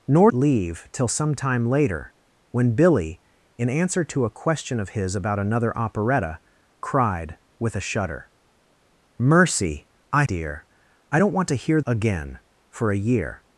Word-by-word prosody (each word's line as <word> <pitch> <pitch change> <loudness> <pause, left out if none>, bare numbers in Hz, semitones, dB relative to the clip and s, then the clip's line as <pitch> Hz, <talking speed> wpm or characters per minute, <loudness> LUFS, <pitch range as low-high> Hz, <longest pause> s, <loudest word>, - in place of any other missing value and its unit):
Nor 175 +11 +8
leave 115 - 0
till 125 -3 -1
some 150 +5 0
time 125 -2 -1
later, 130 - 0 0.4
when 120 -1 +2
Billy, 125 - +4 0.4
in 120 +1 -1
answer 180 +5 0
to 135 -4 -1
a - - -3
question 135 -3 -3
of 100 -2 -6
his 95 -1 -4
about 105 0 -2
another 115 +3 -1
operetta, 110 - -1 0.4
cried, 80 -1 -1 0.2
with 115 -2 -3
a - - -3
shudder: - - -5 0.9
"Mercy, 115 - +4 0.2
I 145 +1 +5
dear! 80 - -7 0.5
I - - +4
don't 200 +1 +4
want 190 -2 0
to 145 - +1
hear' 155 +6 +1
again 100 - -2 0.3
for 110 -3 -2
a 100 - 0
year!" 110 -2 -1
120 Hz, 150 wpm, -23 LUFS, 100-145 Hz, 0.9 s, Nor